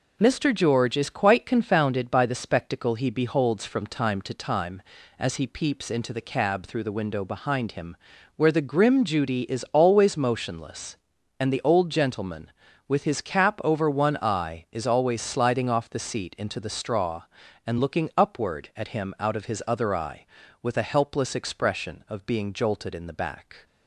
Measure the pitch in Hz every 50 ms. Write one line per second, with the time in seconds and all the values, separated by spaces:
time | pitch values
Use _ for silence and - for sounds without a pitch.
0 | _ _ _ _ 196 254 262 - - 294 233 - 180 151 135 127 123 120 139 143
1 | 143 - _ - - 202 233 240 _ - 254 240 214 - 196 165 147 135 127 127
2 | 123 - - 127 127 113 123 - - _ 151 127 - _ 139 - - 123 117 110
3 | 131 127 107 127 127 113 - 143 127 120 113 98 - - - 110 95 - - -
4 | 117 110 101 98 - - 117 - - - 123 101 87 87 95 101 _ - - -
5 | - - _ - - 131 - - 135 120 _ - 165 151 135 _ - - 107 120
6 | 113 - 113 117 - - - 139 110 101 98 95 87 - - 117 104 110 101 110
7 | 107 107 101 104 98 98 107 - - 143 139 131 120 101 - 92 82 85 85 _
8 | _ - - - - _ _ - 151 160 156 165 143 123 139 165 208 247 262 269
9 | 240 151 156 151 139 127 127 123 123 - 131 123 - - - 151 165 185 202 208
10 | 202 202 - 156 135 123 117 - - - 87 82 78 71 - - - - - _
11 | _ _ _ _ _ _ _ _ 135 135 131 - - 143 165 180 185 165 143 160
12 | 143 131 120 - 101 92 82 78 80 - _ _ _ _ _ _ _ _ 135 143
13 | - 160 143 - - - - 196 185 208 214 - - 151 160 147 160 151 139 139
14 | 143 147 147 - - 110 101 90 85 80 82 82 - _ - 113 110 127 117 127
15 | 127 127 120 110 - - - 139 120 123 123 131 127 123 120 117 117 _ - 117
16 | - - - 113 92 80 - - 104 104 - 120 101 104 - - - - 120 107
17 | 92 85 82 87 - _ _ - - - _ _ _ - 117 113 131 139 - 180
18 | 160 - _ - 202 208 - - 113 92 80 71 - - _ - 107 - - 113
19 | 95 95 - - 101 107 107 110 101 - 113 95 - - 117 107 120 104 98 85
20 | 78 73 67 - _ _ _ - - - _ _ - 120 - 120 107 - - 147
21 | 143 _ - 143 131 - - 131 - - - - 127 107 95 - - 90 73 -
22 | _ _ 110 101 _ - 120 110 101 101 95 - 123 107 104 - - 98 85 85
23 | 85 82 78 - 92 78 71 - _ _ - - _ _ _ _ _